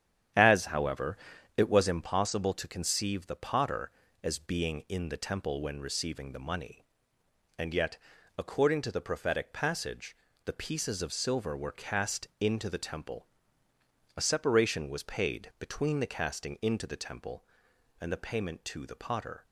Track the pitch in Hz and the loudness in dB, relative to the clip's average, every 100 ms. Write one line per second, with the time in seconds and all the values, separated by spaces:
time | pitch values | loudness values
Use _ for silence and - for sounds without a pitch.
0 | _ _ _ - 110 101 - 76 71 67 | _ _ _ 8 10 10 6 0 0 0
1 | 69 - - - - - 110 101 95 85 | -4 -6 -14 -20 -4 2 8 8 6 0
2 | - 92 104 110 98 92 - 95 82 - | 0 2 2 2 0 0 -6 -4 -2 0
3 | 104 98 - - - 120 139 58 - _ | 0 -4 -6 -10 0 0 2 -2 -6 _
4 | _ _ 82 76 - 87 82 76 - 92 | _ _ -4 -4 -2 0 0 -2 -4 -4
5 | 85 - - 98 78 69 73 71 67 - | -4 -4 -4 -4 -2 -2 -4 -6 -6 -4
6 | 82 73 67 65 69 87 - - _ _ | -4 -6 -10 -10 -4 -4 -6 -16 _ _
7 | _ _ _ _ _ - 82 85 80 - | _ _ _ _ _ -6 0 2 0 -2
8 | - - - - - - 147 151 123 90 | -20 -20 -12 -8 -4 4 4 4 0 -4
9 | - 87 87 80 - - 147 170 65 62 | -2 -2 0 0 -2 -2 -2 -2 -6 -8
10 | - - _ _ - - - 156 - 95 | -14 -18 _ _ -8 -6 -6 -4 -2 -2
11 | 85 - - 131 95 71 71 - - 104 | -4 -2 0 0 -2 -4 -6 -8 -2 0
12 | 101 - - _ 104 113 104 87 - 78 | 0 -4 -8 _ 2 2 -2 -4 -6 -8
13 | 76 58 _ _ _ _ _ _ _ _ | -8 -10 _ _ _ _ _ _ _ _
14 | _ - - 156 147 113 113 - 71 71 | _ -4 -2 2 6 6 6 0 -4 -6
15 | - - 87 57 - _ - - 147 147 | -6 0 0 -2 -10 _ -10 -2 0 0
16 | 120 - 78 - 76 73 110 110 78 73 | -2 -2 -4 -2 -8 -2 0 0 -2 -8
17 | - 65 - 64 _ _ _ _ _ _ | -8 -8 -10 -10 _ _ _ _ _ _
18 | 87 90 - 117 92 82 - 78 64 - | -4 -4 -2 -4 -4 -6 -10 -10 -10 -12
19 | - 117 - - _ | -4 -4 -4 -14 _